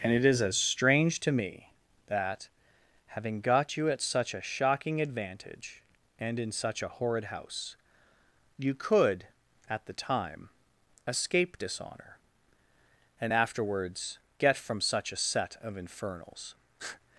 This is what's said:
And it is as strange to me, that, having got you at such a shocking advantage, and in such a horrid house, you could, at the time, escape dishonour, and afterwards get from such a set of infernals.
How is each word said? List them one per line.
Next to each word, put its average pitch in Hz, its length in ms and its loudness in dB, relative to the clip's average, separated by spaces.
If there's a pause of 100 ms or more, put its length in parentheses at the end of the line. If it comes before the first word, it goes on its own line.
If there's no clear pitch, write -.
And 117 100 2
it 120 140 6
is 127 160 6
as 113 160 2
strange 147 640 4
to 156 100 2
me, 113 360 -2 (420)
that, 95 380 -2 (600)
having 110 340 -6
got 127 360 4
you 156 120 2
at 135 120 0
such - 320 -2
a 95 80 -8
shocking 139 580 0
advantage, 117 840 -6 (360)
and 117 200 -2
in 113 120 -4
such - 300 -4
a 98 60 -4
horrid 117 380 -2
house, - 500 -10 (840)
you 135 160 0
could, 131 520 4 (440)
at 110 160 -4
the - 80 -12
time, 92 560 -4 (580)
escape 180 500 0
dishonour, - 600 -10 (1000)
and 113 140 2
afterwards 101 880 0 (180)
get 139 180 6
from 107 240 -6
such - 320 0
a 95 40 -10
set - 460 -2
of 104 160 -8
infernals. - 760 -10 (640)